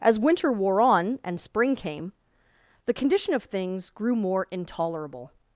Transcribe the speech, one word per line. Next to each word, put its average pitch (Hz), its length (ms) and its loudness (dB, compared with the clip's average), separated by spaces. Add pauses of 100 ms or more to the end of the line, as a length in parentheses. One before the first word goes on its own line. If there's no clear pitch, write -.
As 220 180 4
winter 311 320 4
wore 196 300 2
on 226 420 4
and 175 160 -6
spring 247 360 0
came, 160 380 -10 (760)
the 240 60 0
condition 349 420 0
of 226 80 -2
things 185 460 -6
grew 240 260 -2
more 190 340 -2
intolerable. 165 800 -6 (240)